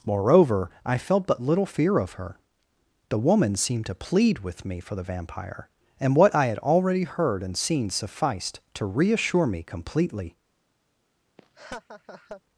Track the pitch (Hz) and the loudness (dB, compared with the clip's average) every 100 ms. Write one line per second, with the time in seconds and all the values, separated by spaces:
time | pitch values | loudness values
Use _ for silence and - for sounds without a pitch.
0 | 110 101 101 180 147 101 87 - - 123 | -2 0 6 8 8 2 -2 -8 -4 -4
1 | - 196 185 - 123 170 196 - 165 185 | 0 0 2 -2 0 0 0 0 0 0
2 | 92 - 90 - _ _ _ _ _ _ | -2 -8 -14 -14 _ _ _ _ _ _
3 | _ 110 131 214 120 101 - 120 110 95 | _ 0 4 4 4 0 -2 -4 -6 -10
4 | - 180 233 190 92 - 98 90 - 98 | -2 2 2 2 -6 -8 -8 -10 -8 -8
5 | 90 90 85 - 95 - - _ _ _ | -6 -8 -8 -12 -12 -14 -18 _ _ _
6 | 135 135 202 151 127 104 139 170 185 185 | 2 6 6 6 0 -2 2 2 2 -2
7 | 175 - 156 98 92 92 - 160 104 - | -4 -2 -2 -2 -4 -6 -2 -2 -2 -4
8 | 107 - 151 95 - - _ - 104 104 | -8 -4 -4 -2 -10 -12 _ -8 -4 0
9 | 190 226 - 180 147 82 - 90 - 151 | 2 2 0 0 0 -2 -8 -12 -4 -2
10 | 175 107 87 _ _ _ _ _ _ _ | -2 -4 -10 _ _ _ _ _ _ _
11 | _ _ _ - _ _ - 233 _ 214 | _ _ _ -20 _ _ -18 -18 _ -20
12 | - 185 _ 202 _ | -20 -20 _ -18 _